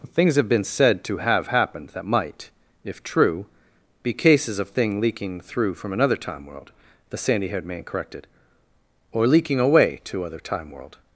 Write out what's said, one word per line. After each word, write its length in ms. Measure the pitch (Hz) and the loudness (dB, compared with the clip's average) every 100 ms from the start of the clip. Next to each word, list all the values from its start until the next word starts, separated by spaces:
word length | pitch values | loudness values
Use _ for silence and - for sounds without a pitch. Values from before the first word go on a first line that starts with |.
| - | -2
"Things 220 | - 180 | 2 4
have 140 | 139 107 | 4 4
been 140 | 113 | 2
said 400 | 98 - 131 95 | 0 4 4 4
to 120 | - 101 | -4 -4
have 300 | 117 104 78 | 0 0 2
happened 420 | 123 104 78 - | 0 0 -4 -12
that 160 | 92 | -10
might, 440 | 90 113 78 - - _ _ _ | -2 -2 -2 -12 -20 _ _ _
if 180 | 110 - | -12 -12
true, 420 | - 165 117 82 101 _ _ _ _ _ | -4 2 2 2 -10 _ _ _ _ _
be 100 | 123 | -6
cases 460 | - 165 143 - 98 | 2 4 4 2 -6
of 100 | 98 | -4
thing 300 | - 113 101 | -2 0 0
leaking 420 | 113 - 98 90 | -2 -2 -10 -10
through 340 | - - 107 | -8 -2 -2
from 180 | 85 101 | -2 -8
another 240 | 98 135 110 | 0 0 0
time 280 | - 71 | -4 -12
world," 260 | 71 71 - _ _ _ _ | -14 -16 -18 _ _ _ _
the 80 | - | -6
sandy 320 | - 110 95 | -2 -2 -2
haired 160 | 98 | -6
man 180 | 85 87 | -8 -12
corrected. 440 | - 95 82 78 - _ _ _ _ _ _ _ _ | -8 -8 -8 -14 -18 _ _ _ _ _ _ _ _
"Or 160 | 113 120 | 0 4
leaking 320 | 160 165 135 | 4 2 0
away 420 | 127 151 95 69 | 4 6 4 0
to 180 | - 98 | -8 -6
other 160 | 87 80 | -6 -10
time 320 | - 92 78 | -6 -6 -6
world." 260 | 69 67 - _ | -16 -18 -20 _